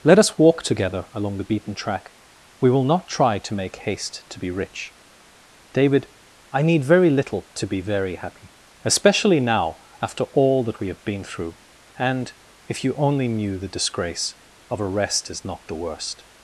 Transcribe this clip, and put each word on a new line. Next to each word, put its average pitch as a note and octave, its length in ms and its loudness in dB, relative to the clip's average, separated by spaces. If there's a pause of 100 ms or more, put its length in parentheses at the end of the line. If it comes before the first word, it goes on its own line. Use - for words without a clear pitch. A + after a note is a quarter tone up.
Let E3+ 140 8
us - 180 4
walk D#3+ 280 6
together G2 500 -2
along G2+ 240 -4
the G2 60 -6
beaten G#2 320 -4
track; - 380 -6 (460)
we C3 120 4
will C3 140 2
not E3 220 0
try A#2 300 0
to - 160 -8
make F#2+ 340 -6
haste - 420 -8
to - 100 -16
be F#2 120 -6
rich, - 460 -8 (760)
David... C3+ 360 2 (440)
I C#3 120 0
need D#3+ 200 2
very E3+ 280 6
little C3+ 420 -2
to - 140 -6
be G2 120 -2
very F#2+ 360 -2
happy, - 340 -14 (340)
especially F#3+ 560 4
now, G#2+ 380 0 (240)
after - 220 -4
all C3+ 400 2
that A2 180 -6
we G2+ 80 -4
have E2+ 160 -8
been G2+ 180 -4
through... E2 340 -8 (420)
And B2+ 340 -2 (360)
if - 180 -6
you B2+ 80 0
only C#3 340 0
knew G#2 300 -2
the F#2+ 100 -8
disgrace - 680 -6 (340)
of A#2 100 -6
arrest G2+ 520 -4
is - 120 -12
not - 240 -12
the E2 140 -10
worst... - 440 -10 (180)